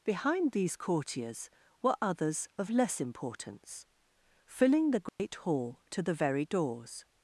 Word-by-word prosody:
Behind 285 - +2
these 190 -6 0
courtiers 130 - -3 0.3
were 255 +1 +5
others 160 -6 0
of 200 +1 -4
less 240 - +3
importance, 125 -4 -9 0.6
filling 290 +4 +5
the 235 - +2
great 200 +1 -6
hall 130 -7 -2
to 190 - -2
the 180 0 0
very 145 -2 +1
doors. 135 - -3
180 Hz, 135 wpm, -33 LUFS, 145-235 Hz, 0.6 s, were